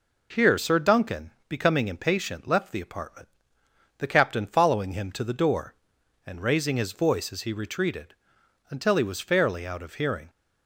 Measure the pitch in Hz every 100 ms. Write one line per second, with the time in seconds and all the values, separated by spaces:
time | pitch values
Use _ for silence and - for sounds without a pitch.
0 | _ _ _ - 226 92 - 165 156 233
1 | 233 80 82 _ _ 143 170 156 107 87
2 | - 190 - 82 - 180 - 104 82 92
3 | 78 - - _ _ _ _ _ _ _
4 | 139 156 135 117 104 - 170 110 95 95
5 | 98 - 117 120 160 95 - _ _ _
6 | _ _ - 90 104 156 143 131 101 -
7 | 165 113 - 95 117 107 107 - 185 85
8 | - _ _ _ _ _ _ 139 214 190
9 | 104 92 - 180 147 87 87 90 82 -
10 | 147 90 78 _ _ _